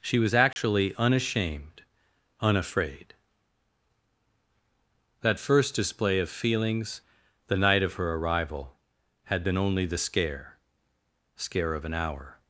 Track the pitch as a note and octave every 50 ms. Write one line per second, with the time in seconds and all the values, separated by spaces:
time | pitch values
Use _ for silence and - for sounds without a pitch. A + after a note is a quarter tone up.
0 | - - - A#2+ A2+ G#2 A2 A#2+ B2+ C3 - - - A2 G#2 G2+ G2 F#2+ - -
1 | A#2 B2 C3 C3 B2+ - - A2+ F#2 D#2+ D2 C#2+ D2 D#2 _ - - _ _ _
2 | _ _ _ _ _ _ _ _ A2+ A2 G2+ G2 E2+ - - G2 E2+ C#2+ C2+ -
3 | - _ - _ _ _ _ _ _ _ _ _ _ _ _ _ _ _ _ _
4 | _ _ _ _ _ _ _ _ _ _ _ _ _ _ _ _ _ _ _ _
5 | _ _ _ _ - A2+ G#2 - - - C#3 C#3+ C3+ - - - G2+ - - -
6 | A2 G2 F#2+ F#2+ F2 E2+ - - - A#2 A2+ A2 A2 A2 A2 A2+ A2 - - -
7 | _ _ _ _ _ _ _ _ _ - G2 F#2+ F#2+ G2 G2 G2 F#2+ F2 - -
8 | F2+ E2+ E2 D#2+ E2 E2 E2+ E2+ E2 D2 D2+ C#2+ C#2 C2+ _ _ _ _ _ _
9 | _ _ _ _ _ - G2+ F#2 E2+ F#2+ F2+ F#2 G2 G2 F#2+ F#2+ F#2 E2 E2+ D#2+
10 | - - - G2 F2 D#2 C#2+ C2+ - - - _ _ _ _ _ _ _ _ _
11 | _ _ _ _ _ _ _ - - - - F#2+ E2 E2 D#2+ D2+ D2 D#2+ D#2+ E2
12 | E2 D#2+ C#2+ C#2 C2 C2 - _ _